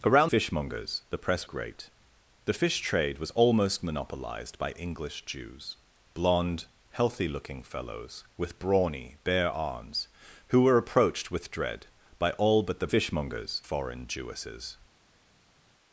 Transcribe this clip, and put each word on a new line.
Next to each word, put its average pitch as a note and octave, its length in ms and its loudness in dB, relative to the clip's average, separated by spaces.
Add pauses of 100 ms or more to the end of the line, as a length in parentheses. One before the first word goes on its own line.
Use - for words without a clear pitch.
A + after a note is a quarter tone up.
Around C#3+ 260 6
fishmongers D2 720 0 (100)
the E2 80 -4
press - 300 -2
great. A#1+ 460 -10 (560)
The G#2+ 80 0
fish - 260 0
trade D2 400 0
was D#2 120 -4
almost A2 520 4
monopolized C2 760 -6
by C#2+ 120 -2
English D#2 540 -8
Jews C2 500 -12 (400)
blonde, F2 520 2 (240)
healthy A2+ 360 0
looking C#2 380 -8
fellows, A#1 580 -10 (140)
with - 240 -6
brawny, E2+ 640 2
bare F2+ 260 2
arms, B1+ 560 -6 (440)
who B2+ 100 8
were B2+ 160 8
approached A2+ 560 2
with - 180 -6
dread C2 360 -6 (300)
by F2 220 2
all G#2+ 240 4
but F2+ 160 -4
the F2 100 -2
fishmongers C#2 720 -2
foreign B1+ 460 -6
Jewesses. A#1+ 720 -10 (1120)